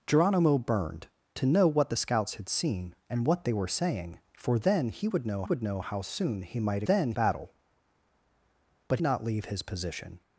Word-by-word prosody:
Geronimo 165 -1 +5
burned 100 - -2 0.3
to - - -2
know 175 +7 +6
what 150 -2 +3
the - - -2
scouts 110 -2 0
had 100 -4 -11
seen 90 - -1
and 120 +1 -1
what 175 +4 +2
they 120 - 0
were 100 -4 -1
saying, 90 - -2
for 120 -2 0
then 160 - +2
he 205 - -4
would 175 - -1
know 100 -3 -3
would 105 +5 -2
know 100 -3 -2
how 100 +2 -5
soon 100 +1 -3
he 115 +7 -7
might 105 -2 -1
then 155 - +3
battle. - - 0 1.4
But - - 0
not - - +1
leave 110 -2 -3
his 100 -2 -4
position. 90 -4 -7
110 Hz, 185 wpm, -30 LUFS, 100-150 Hz, 1.4 s, know